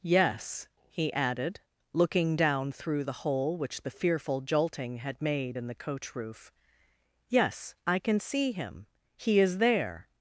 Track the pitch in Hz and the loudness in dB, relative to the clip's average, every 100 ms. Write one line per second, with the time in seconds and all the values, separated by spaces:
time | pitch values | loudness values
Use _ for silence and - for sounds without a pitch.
0 | 170 175 165 104 - - - _ _ - | 4 4 4 0 -10 -12 -14 _ _ -4
1 | 156 - 127 123 143 208 _ _ _ 156 | -2 0 0 0 -4 -6 _ _ _ 0
2 | 175 185 165 160 156 139 139 - - 147 | 2 4 2 2 2 2 -2 -6 -4 -2
3 | 139 127 156 135 139 175 135 - - - | -2 -4 -2 0 0 -2 -4 -6 -10 -2
4 | 175 160 - 135 135 151 160 - 123 120 | 0 0 0 -4 2 2 2 -2 -6 -6
5 | 135 131 151 147 127 123 120 117 - 139 | -8 -4 -2 0 -2 -6 -6 -8 -6 -6
6 | - 131 110 110 - _ _ _ _ _ | -6 -8 -8 -10 -20 _ _ _ _ _
7 | _ _ _ 247 147 - - - - 185 | _ _ _ 2 2 -2 -16 -8 -2 0
8 | - 208 - 277 269 185 113 85 104 _ | 2 0 0 -2 -2 -2 -8 -10 -18 _
9 | _ _ - 202 190 180 233 220 104 82 | _ _ 4 6 6 4 2 4 0 -6
10 | - _ | -16 _